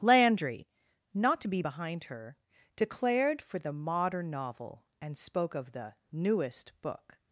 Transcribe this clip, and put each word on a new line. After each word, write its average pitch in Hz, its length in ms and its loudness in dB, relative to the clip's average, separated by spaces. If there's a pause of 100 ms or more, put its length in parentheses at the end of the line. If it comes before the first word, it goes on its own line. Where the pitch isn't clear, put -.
Landry, 226 640 6 (460)
not 226 280 2
to - 60 -6
be 185 140 0
behind 160 460 -6
her, 117 320 -12 (380)
declared 254 640 2
for - 160 -8
the 151 140 -4
modern 170 580 -2
novel, 127 560 -8 (160)
and 151 160 -8
spoke 170 380 -2
of 127 160 -6
the 113 240 -10 (160)
"newest 165 600 0 (100)
book." - 360 -10 (140)